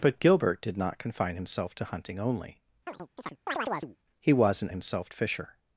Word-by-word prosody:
But 140 -2 +3
Gilbert 165 - +5
did 90 - -5
not 95 -3 -3
confine 100 -6 -4
himself 90 0 +1
to - - -6
hunting 95 - -9
only; 120 +2 -5 1.6
he - - +5
was 110 -8 +5
an 100 - -5
himself 90 0 +1
fisher. - - -4
100 Hz, 145 wpm, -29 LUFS, 90-130 Hz, 1.6 s, Gilbert